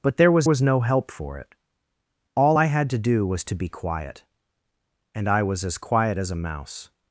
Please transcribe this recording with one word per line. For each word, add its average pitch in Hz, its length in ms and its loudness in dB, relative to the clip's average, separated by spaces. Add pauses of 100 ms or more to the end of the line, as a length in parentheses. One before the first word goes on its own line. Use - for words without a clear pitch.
But 139 160 0
there 170 140 8
was 160 180 4
was 139 180 4
no 135 180 4
help 123 320 0
for 69 260 -10
it. - 160 -18 (800)
All 151 220 4
I 156 100 4
had 147 260 0
to 123 60 -2
do 110 280 2
was 92 200 -4
to 98 100 -4
be 87 120 -6
quiet, 80 560 -8 (920)
and 104 120 -4
I 104 140 2
was 95 220 -2
as 90 140 -6
quiet 113 400 0
as 95 120 -4
a 87 60 -6
mouse. 80 560 -10 (200)